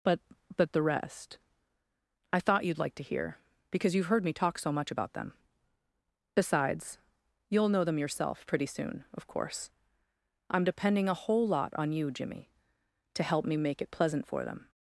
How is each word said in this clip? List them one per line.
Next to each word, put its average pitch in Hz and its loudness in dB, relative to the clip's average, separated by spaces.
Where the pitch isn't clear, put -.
But 175 2
but 170 2
the 160 4
rest - -2
I 185 2
thought - 2
you'd 165 -2
like - -2
to 143 -10
hear, - -4
because 185 2
you've 180 2
heard 220 2
me 160 0
talk 175 0
so 156 -2
much 147 -2
about - -4
them. - -6
Besides, 160 0
you'll 208 4
know 196 4
them 160 2
yourself - -4
pretty 165 0
soon, - -8
of - -12
course. - -6
I'm 180 4
depending 196 2
a 180 2
whole 226 2
lot 156 0
on 151 0
you, 156 -2
Jimmy, - -10
to 175 0
help 156 2
me 156 0
make 151 -2
it - -4
pleasant 156 0
for 65 -4
them." - -10